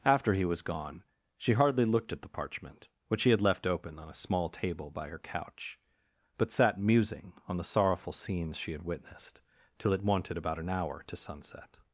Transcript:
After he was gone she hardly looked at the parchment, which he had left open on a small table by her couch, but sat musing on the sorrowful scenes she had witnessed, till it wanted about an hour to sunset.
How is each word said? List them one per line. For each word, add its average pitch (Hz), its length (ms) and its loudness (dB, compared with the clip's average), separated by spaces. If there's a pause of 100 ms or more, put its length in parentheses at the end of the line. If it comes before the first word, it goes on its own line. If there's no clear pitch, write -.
After 135 300 4
he 95 120 2
was 85 180 -2
gone 78 400 -8 (340)
she - 160 2
hardly 127 320 4
looked - 260 0
at - 100 -6
the - 80 -14
parchment, - 580 -10 (200)
which 113 140 0
he 127 80 6
had 107 100 6
left 98 260 2
open 82 320 -2
on 80 120 -14
a 78 40 -16
small 90 360 0
table 80 400 -6
by 76 180 -8
her 80 100 -10
couch, - 600 -10 (580)
but - 160 0
sat 110 280 4
musing 101 520 2 (160)
on 92 80 -2
the 90 80 -2
sorrowful 95 480 2
scenes 85 460 -6
she - 140 -8
had 76 100 -8
witnessed, - 580 -10 (380)
till 101 160 2
it 95 80 -2
wanted 98 340 0
about 80 220 -2
an 82 100 -6
hour 87 380 -2
to - 100 -8
sunset. - 640 -12 (140)